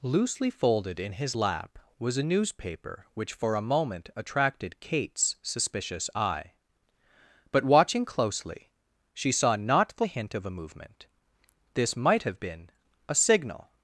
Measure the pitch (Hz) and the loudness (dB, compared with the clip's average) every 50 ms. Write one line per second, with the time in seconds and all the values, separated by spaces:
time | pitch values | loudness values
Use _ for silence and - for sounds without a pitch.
0 | - 127 135 185 240 247 - - 262 254 - _ - 123 113 107 95 95 90 90 | -2 2 2 2 2 2 -2 -2 -4 -4 -2 _ 2 4 4 4 0 -4 -6 -6
1 | 92 104 92 117 143 131 117 117 107 98 87 78 - - _ - - _ _ _ | -6 -6 -6 -6 -6 -4 0 0 2 2 0 -2 -6 -10 _ -20 -20 _ _ _
2 | 117 127 123 135 143 156 180 202 214 202 - - - 95 80 - - - - - | -4 -2 -2 0 0 2 2 2 0 0 -4 -8 -8 -8 -8 -8 -10 -12 -12 -12
3 | - _ _ 107 107 - - _ - 110 110 107 107 117 139 156 160 127 95 85 | -16 _ _ -6 -6 -6 -6 _ -2 0 0 0 0 2 2 2 2 0 -4 -8
4 | - - _ 110 110 - - 139 139 135 - _ - - - _ - - 165 147 | -10 -12 _ -12 -12 -4 0 2 2 0 0 _ -10 -10 -10 _ -6 -2 -2 -2
5 | 110 - _ - - - - _ _ - - 117 - - - 104 - - 90 82 | -2 -4 _ -2 -2 -2 -2 _ _ -8 -4 -4 -4 -2 -4 -6 -6 -6 -6 -6
6 | - - _ 104 107 98 82 73 76 - _ _ _ _ _ _ _ _ _ _ | -6 -6 _ -2 0 0 0 -2 -6 -12 _ _ _ _ _ _ _ _ _ _
7 | _ _ _ _ - _ _ _ _ _ - 139 131 131 143 151 175 - - 240 | _ _ _ _ -20 _ _ _ _ _ 0 2 4 8 8 8 8 6 2 -2
8 | 247 - - - 120 107 101 - - 82 82 - _ _ _ _ _ _ _ _ | -4 -2 0 0 0 0 0 -6 -10 -10 -14 -14 _ _ _ _ _ _ _ _
9 | _ _ _ - - 135 123 - - 123 110 104 104 113 135 170 214 - - - | _ _ _ -2 -2 0 0 2 2 2 2 2 2 2 4 4 4 2 0 -4
10 | 226 202 - 123 110 104 - 107 95 98 92 87 80 78 - 78 80 - - _ | -4 -4 -2 -6 -6 -4 -6 -6 -6 -6 -8 -8 -10 -12 -12 -16 -18 -18 -18 _
11 | - _ _ _ _ _ _ _ _ _ _ _ _ _ _ 139 120 - - 120 | -20 _ _ _ _ _ _ _ _ _ _ _ _ _ _ 0 0 0 -2 2
12 | 123 160 214 226 - - 92 - - 90 82 82 85 - _ _ _ _ _ _ | 2 2 2 2 0 -4 -6 -6 -8 -10 -10 -12 -16 -20 _ _ _ _ _ _
13 | _ - 147 - - - 220 202 151 113 - - - _ _ _ | _ -2 0 2 6 6 6 4 4 -4 -10 -10 -16 _ _ _